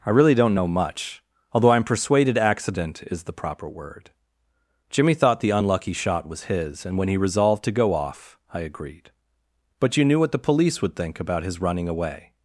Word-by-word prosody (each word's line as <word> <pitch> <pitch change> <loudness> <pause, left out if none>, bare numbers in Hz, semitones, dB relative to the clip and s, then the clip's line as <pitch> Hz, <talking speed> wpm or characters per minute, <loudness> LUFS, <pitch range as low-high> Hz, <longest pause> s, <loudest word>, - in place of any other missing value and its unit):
"I - - -3
really 145 +7 +7
don't 120 -5 +4
know 95 -2 +1
much, 90 +1 -4 0.3
although 120 0 +5
I 120 - +6
am 115 - +2
persuaded 130 +3 +2
accident 100 -6 -1
is 85 -1 -9
the - - -10
proper - - -9
word. - - -16 0.8
Jimmy 150 +4 +4
thought 125 -6 +3
the 105 -1 +1
unlucky 100 -2 -1
shot 75 - -3
was 80 0 -11
his 80 -6 -5
and 95 +1 -5
when 95 0 -1
he 95 - 0
resolved 105 +2 +2
to - - 0
go - - +2
off 70 -1 -7 0.2
I 85 - -6
agreed." 80 -3 -12 0.7
"But 130 0 +1
you 145 - +5
knew 145 +2 +4
what 160 -1 +1
the 140 - -3
police 165 +2 +2
would - - -2
think 85 -2 -7
about 90 -1 -4
his 90 -1 -7
running 90 -1 -2
away!" 80 -6 -7
100 Hz, 205 wpm, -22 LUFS, 85-125 Hz, 0.8 s, really